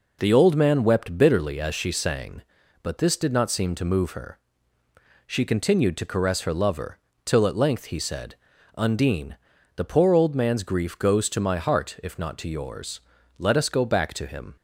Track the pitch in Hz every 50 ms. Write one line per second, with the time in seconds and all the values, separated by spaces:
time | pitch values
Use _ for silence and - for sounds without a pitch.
0 | _ _ _ _ - 101 110 127 170 185 147 151 151 147 147 139 110 110 113 113
1 | - - 87 87 135 160 131 90 76 73 71 71 78 78 76 - - 90 85 -
2 | - 90 73 69 58 50 50 - - _ _ _ _ _ _ _ - 85 82 -
3 | - 175 - - - 147 120 123 120 - - - 98 90 87 - 90 87 92 95
4 | 92 82 - - - - - _ _ _ _ _ _ _ _ _ _ _ _ _
5 | _ _ _ _ _ - - - 123 - - 107 - - 208 196 131 92 80 -
6 | - - - 95 92 92 92 - - 92 80 82 101 104 87 76 58 - - _
7 | _ _ _ _ _ - - 117 107 95 73 98 135 151 127 - - - - 78
8 | - - 78 69 60 - - _ _ _ _ _ _ _ _ - 113 113 110 107
9 | 135 139 101 78 69 69 - _ _ _ _ _ _ _ _ - 87 - - 151
10 | 175 185 180 165 165 160 143 135 120 117 120 113 95 - 92 90 85 87 - _
11 | - 101 101 107 107 - - 110 101 95 92 87 - 147 143 - - - - -
12 | - 87 - - 85 78 - - - 82 80 76 69 65 55 - - - - -
13 | _ _ _ _ _ _ _ - 87 98 117 151 147 - - 135 127 117 110 95
14 | 80 - - - 85 73 69 69 65 - 69 _